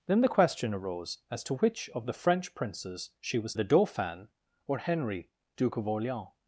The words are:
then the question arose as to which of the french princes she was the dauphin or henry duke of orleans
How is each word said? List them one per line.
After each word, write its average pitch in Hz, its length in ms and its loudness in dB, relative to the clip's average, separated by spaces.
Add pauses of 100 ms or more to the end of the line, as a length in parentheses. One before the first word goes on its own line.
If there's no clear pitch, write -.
then 202 140 4
the 262 60 6
question 143 460 4
arose 90 460 -4 (100)
as 110 160 -6
to 139 100 -2
which 220 360 0
of 113 140 -6
the 117 80 -4
french 180 420 0
princes 92 640 -8
she - 180 -4
was 110 160 -4
the 110 120 0
dauphin 98 640 2 (380)
or 135 120 -2
henry 123 520 -2 (260)
duke 123 200 0
of 107 120 -2
orleans 107 400 -2 (200)